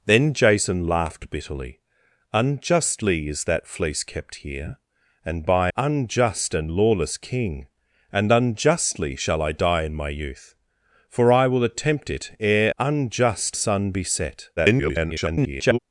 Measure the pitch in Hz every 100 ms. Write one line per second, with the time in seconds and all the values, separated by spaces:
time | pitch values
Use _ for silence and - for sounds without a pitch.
0 | - 110 151 135 113 104 - 90 85 85
1 | 80 - - 76 - 71 64 - _ _
2 | _ _ _ 107 127 139 - 170 - -
3 | 101 82 73 71 - 80 - - 80 78
4 | - - - - 73 69 76 69 _ _
5 | _ _ - 82 78 90 90 - 143 147
6 | 120 120 120 95 - 85 78 85 110 101
7 | 73 - - 127 110 71 67 _ _ _
8 | _ 98 104 120 123 113 147 170 - -
9 | 76 65 - 80 78 76 90 85 78 76
10 | 73 73 73 - - _ _ _ _ _
11 | _ - 120 123 131 127 117 - 151 151
12 | - 69 - - 107 107 107 - 131 151
13 | 127 - 120 101 - - - 98 101 95
14 | 87 - 76 - - - 80 120 80 73
15 | 82 80 82 85 131 67 123 120 _